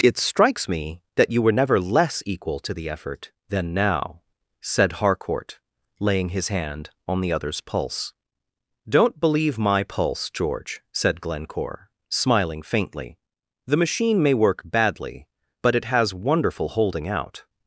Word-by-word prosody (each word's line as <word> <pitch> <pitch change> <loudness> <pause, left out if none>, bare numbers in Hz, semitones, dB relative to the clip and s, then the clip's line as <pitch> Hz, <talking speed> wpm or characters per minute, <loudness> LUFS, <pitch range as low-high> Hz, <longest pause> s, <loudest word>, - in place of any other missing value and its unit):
"It 125 - +6
strikes 215 +6 +3
me 80 -1 -5
that - - +5
you 120 0 +2
were 110 - +6
never 130 +2 +4
less 115 - +2
equal 95 -7 -5
to 105 - -5
the 80 -3 -7
effort 75 +1 -9 0.2
than 95 -4 -2
now," 90 -3 -1 0.4
said - - +2
Harcourt, - - -1 0.4
laying 95 -3 +1
his 90 -1 -2
hand 80 -6 -5 0.2
on 95 +1 -1
the 90 -2 -1
other's - - -3
pulse. - - -4 0.8
"Don't 155 - +4
believe 155 -5 +2
my 100 -2 +3
pulse, - - -3
George," - - -4
said - - +1
Glencore, 80 -1 -7 0.2
smiling 95 -11 +2
faintly. 65 -4 -4 0.5
"The 145 +6 +3
machine 215 +1 +2
may 140 -2 +5
work 110 -5 +3
badly, 110 +4 -1 0.4
but 120 -1 +5
it 120 -2 +1
has 115 -5 +2
wonderful 145 - 0
holding 95 -9 -1
out. - - -5
100 Hz, 145 wpm, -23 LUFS, 85-125 Hz, 0.8 s, It